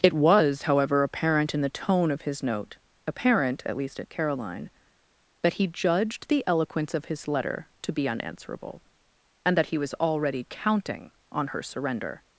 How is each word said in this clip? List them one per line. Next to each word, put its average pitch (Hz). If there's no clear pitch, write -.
It 180
was, 156
however, 143
apparent 151
in 151
the 139
tone 180
of 143
his 143
note, 107
apparent 143
at -
least 135
at -
Caroline, 131
that 170
he 196
judged 185
the 294
eloquence 160
of 147
his -
letter -
to -
be 139
unanswerable, -
and 180
that 156
he 156
was 143
already 147
counting -
on 143
her -
surrender. 123